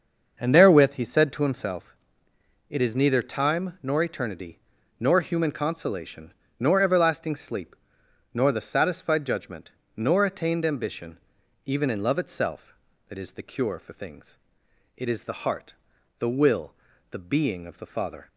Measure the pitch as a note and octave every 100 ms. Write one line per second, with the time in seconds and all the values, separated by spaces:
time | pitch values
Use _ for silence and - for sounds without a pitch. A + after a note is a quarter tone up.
0 | _ _ _ _ A#2+ D3 F#3+ D3+ C#3 -
1 | A2+ - D3+ - C#3+ B2+ G2+ F2+ - _
2 | _ _ _ _ _ _ _ D3 B2 A#2
3 | C#3+ C3 - - C#3+ E3 F#3 - C3 D3
4 | E3 - A#2 F2 F2 - _ _ _ _
5 | A#2+ F3+ - E3+ D#3+ - D3 E3 C3 F#2+
6 | E2 - D#2+ _ _ _ B2+ F#3+ F#3+ F3+
7 | E3 D#3 D#3+ D3 - G#2+ E2 _ _ _
8 | _ _ _ A#2 C#3 A2+ - C3+ D#3+ E3
9 | - D#3 C3 G#2 - E2 - _ _ -
10 | A2+ F#3 G3 F#3+ E3 E3+ D#3+ C#3 G#2+ -
11 | E2 E2+ _ _ _ _ - C#3 C#3+ G#2+
12 | G#2+ D3 - - G2+ D2+ - _ _ _
13 | _ F#2+ F#2 - - - A#2 E2+ - -
14 | F2+ C#2+ - _ _ _ _ _ _ _
15 | B2 A2 - G2 C3+ F#2 - _ _ _
16 | _ _ A#2+ C3 D3 G#2 D2+ _ _ _
17 | _ G2 F2 C#3+ C#3+ F2+ E2+ - - -
18 | F#2 D#2 -